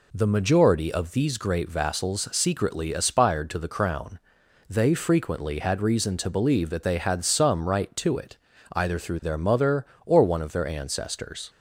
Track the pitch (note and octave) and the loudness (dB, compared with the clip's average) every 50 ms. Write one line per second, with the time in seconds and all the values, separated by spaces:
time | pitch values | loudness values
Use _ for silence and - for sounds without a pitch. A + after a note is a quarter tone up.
0 | _ _ - - A2 G#2 G#2 G#2 F#2+ F#2+ D#3 F3 E3+ A#2 F2 D#2 D#2+ D#2+ - E2+ | _ _ -4 0 0 2 2 2 2 4 6 6 8 6 6 4 0 -2 -2 -4
1 | F2 E2+ - A#2+ C#3+ D#3 B2+ A2 - G2+ F2+ E2+ - D#2+ E2 D#2+ D2+ D2+ - - | -4 -2 -2 -2 -2 0 -4 -4 -2 -2 0 0 -2 -2 -2 -2 -2 -2 -2 -2
2 | - F#2 F#2+ G#2+ - - - - - F3 - - G#2+ - - - D#2+ D#2+ C2+ D#2+ | -4 -4 -4 -4 -6 -4 -4 -2 -2 -2 0 0 -2 -2 -2 -4 -4 -4 -2 -2
3 | - - - B2+ B2+ G#2+ E2 D2+ D#2 D#2+ - E2+ D#2 E2 - - G#2 F#2 D#2 C#2 | -2 0 2 4 4 4 2 -2 -4 -4 -6 -6 -6 -6 -2 -2 -2 -2 -2 -4
4 | - - G2 - _ _ _ _ _ _ _ _ _ _ F#2+ A2 A2 C#3 E3+ - | -8 -12 -16 -18 _ _ _ _ _ _ _ _ _ _ 0 2 2 2 2 2
5 | - - E3+ E3+ - - E2 - C2+ D2+ D2 D2 - F#2 F#2+ F#2+ G#2 G#2+ A#2 A2+ | 2 2 2 2 2 -2 -6 -4 -4 -4 -4 -2 -2 -2 -2 0 2 2 2 2
6 | - G#2 F#2 F2 - F#2+ E2+ F#2+ A2+ C#3+ C#3+ G#2 E2+ D#2 E2 E2 - F#2 F2 E2 | 0 -2 -2 -2 -4 -2 0 0 2 2 2 2 0 -2 -4 -2 -2 0 0 0
7 | - - F#2 F2+ E2+ - - - D3+ D3 G2 E2 E2 F2 F#2+ G2+ F#2 - _ - | 0 -2 -2 0 0 -2 2 2 2 2 2 0 0 0 0 0 -2 -4 _ -2
8 | - F3 - - - - - _ _ _ _ - - - - E2+ F2+ F2+ F2 E2 | -2 -2 -2 -2 -6 -12 -20 _ _ _ _ -20 -20 -6 -4 -2 0 0 -2 -4
9 | - - F2 E2 - E2 D#2 D#2 E2 G2 A#2+ B2 C#3 C#3 C#3+ C#3+ - _ - _ | -4 -4 -6 -4 -2 -4 -4 0 2 2 2 4 2 2 0 -2 -4 _ -20 _
10 | _ - E3+ E3+ B2 F2 E2+ D#2+ D#2 D#2 - F2+ D#2 C#2+ D#2+ D2 C#2 C2 - - | _ 4 6 6 6 6 2 0 -2 -4 -2 -2 -2 -2 -4 -6 -6 -6 -6 -6
11 | - - - - - - - - - - _ _ | -6 -8 -10 -10 -10 -12 -12 -14 -14 -16 _ _